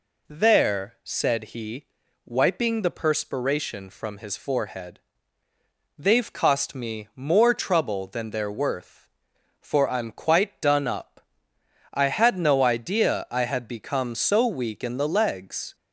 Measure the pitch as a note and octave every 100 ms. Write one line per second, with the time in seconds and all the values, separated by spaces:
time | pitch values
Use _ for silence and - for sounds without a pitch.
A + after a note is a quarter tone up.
0 | _ _ _ D3+ A3 G3+ A#2+ G2+ G2 _
1 | - - C3+ A#2 G#2+ A#2 G#2+ B2 _ _
2 | _ _ - B2 D3+ F3+ A#3 A3+ F3+ -
3 | D#3 D3 - C3 B2+ D3 - G#2 F#2+ -
4 | A2 G2+ G#2+ - - C3 G#2 F#2+ F2+ F#2+
5 | _ _ _ _ _ _ _ _ _ -
6 | D#3 A#3 A3+ - D#3+ C#3 - C3 A#2 A2
7 | G2+ - C#3+ F#3 A#3 - - F3 B2 G2
8 | F#2+ A#2+ A2 A2 G#2 G#2 C#3 F#2 - _
9 | _ _ _ _ _ _ - D3 C3 B2+
10 | A#2 - - E3 G#3+ _ C#3+ D3 C3+ G2+
11 | - - _ _ _ _ _ _ _ -
12 | C#3 C#3+ A#3 F#3+ D#3+ C3+ B2+ A#2 A#2 G#3+
13 | F#3 G#2 - B2 A#2+ B2+ A2+ A#2 - C#3
14 | B2 A2+ - G#3+ B3 D3 A#2+ G#2 A#2+ B2
15 | D3 F#3+ G#3 G2 F#2+ - - _ _